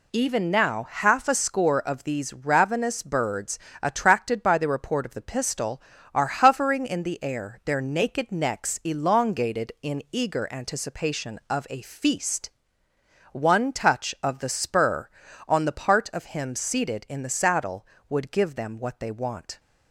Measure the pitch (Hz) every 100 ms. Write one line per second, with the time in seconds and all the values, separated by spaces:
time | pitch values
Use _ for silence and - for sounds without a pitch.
0 | _ 220 262 240 175 202 180 110 120 -
1 | 208 254 - - - 196 170 139 143 135
2 | - 147 135 131 139 151 196 233 233 233
3 | 151 135 110 101 104 - - - 143 -
4 | 185 196 - 240 196 170 156 139 - 147
5 | 135 - - 247 262 - 110 123 - -
6 | - - 139 - 262 269 277 269 262 175
7 | 175 175 139 123 101 120 - 139 135 151
8 | 240 - 247 175 143 107 - - 165 156
9 | 156 220 233 143 120 113 113 - 147 143
10 | - 247 240 143 107 131 123 139 147 -
11 | 156 147 - 107 _ 139 - 135 - -
12 | 294 262 - - - _ _ _ _ _
13 | _ _ - 135 156 185 262 - 180 131
14 | - - 139 135 - - - 185 139 78
15 | - _ - - - 156 156 - - 202
16 | - 175 - 156 131 123 - 254 190 107
17 | - 139 127 - 185 175 98 95 _ _
18 | _ 143 135 196 185 131 110 113 123 -
19 | 113 110 123 110 - - _ _ _